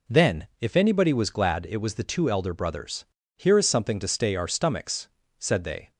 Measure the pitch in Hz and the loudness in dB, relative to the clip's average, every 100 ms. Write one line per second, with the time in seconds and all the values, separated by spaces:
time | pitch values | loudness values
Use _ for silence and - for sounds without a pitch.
0 | _ 127 160 80 - _ 113 170 214 196 | _ 4 4 0 -10 _ 0 2 2 4
1 | 170 127 107 - 92 82 87 107 107 - | 2 2 0 0 0 0 -4 -4 -4 -6
2 | - - 151 101 92 85 85 78 - - | -6 -2 0 0 -4 -4 -4 -4 -10 -12
3 | - _ _ _ 175 208 - 120 110 104 | -14 _ _ _ 4 4 4 0 0 -4
4 | 98 - 107 92 87 - 170 101 - - | -4 -2 0 0 -4 -2 -2 -2 -6 -10
5 | - _ _ _ - 101 82 - - | -10 _ _ _ -2 -2 -2 -10 -12